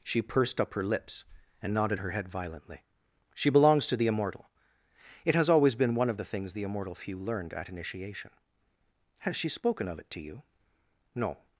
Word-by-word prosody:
She 115 - 0
pursed 120 +3 0
up - - 0
her - - -2
lips - - -3 0.4
and 100 - -3
nodded 105 -2 +1
her 95 -1 -5
head 100 -1 -4
violently. 85 -5 -10 0.5
"She 145 - +3
belongs 145 +1 +8
to 125 - +1
the 115 -1 +2
Immortal. 105 -4 -2 0.8
It 160 -1 +4
has 165 0 +4
always 145 -6 +7
been 120 -1 +2
one 120 +1 +2
of 110 -3 -3
the 110 - -6
things 95 -3 -6
the 105 -1 -6
Immortal 100 -2 -5
Few 95 +1 -9
learned 95 -3 -5
at 80 - -7
initiation." 95 +3 -9 0.9
"Has - - -2
she 160 - 0
spoken 235 - -1
of 85 -3 -7
it - - -17
to - - -7
you?" 75 0 -13 0.7
"No." - - -3
105 Hz, 190 wpm, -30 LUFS, 95-130 Hz, 0.9 s, belongs